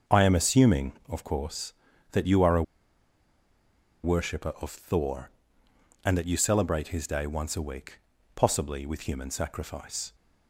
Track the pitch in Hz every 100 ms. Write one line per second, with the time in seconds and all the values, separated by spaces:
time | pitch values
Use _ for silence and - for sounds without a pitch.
0 | _ 101 98 90 - 131 127 73 67 -
1 | - - - 73 71 - - _ _ _
2 | _ 101 87 95 87 85 82 _ _ _
3 | _ _ _ _ _ _ _ _ _ _
4 | 82 85 - - 80 - 76 - - 90
5 | 71 65 62 _ _ _ _ _ _ _
6 | 98 87 85 85 - 107 85 80 78 85
7 | - 73 73 76 78 87 71 67 - -
8 | _ _ _ - 120 - 71 71 71 80
9 | - 67 67 - 78 - - 73 - -
10 | - _ _ _